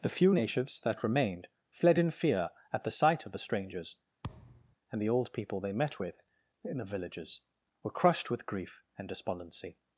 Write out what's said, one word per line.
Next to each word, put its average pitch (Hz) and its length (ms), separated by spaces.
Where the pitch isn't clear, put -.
The 165 80
few 190 240
natives 123 500
that - 220
remained 110 460
fled 170 280
in 170 120
fear 101 400
at - 120
the 110 60
sight 156 360
of 95 60
the 98 60
strangers, 92 580
and 107 100
the 107 80
old 120 220
people 101 280
they 98 120
met 135 300
with 90 240
in 185 160
the 110 60
villages 90 560
were 110 80
crushed - 400
with 120 160
grief 92 360
and 98 100
despondency. 90 680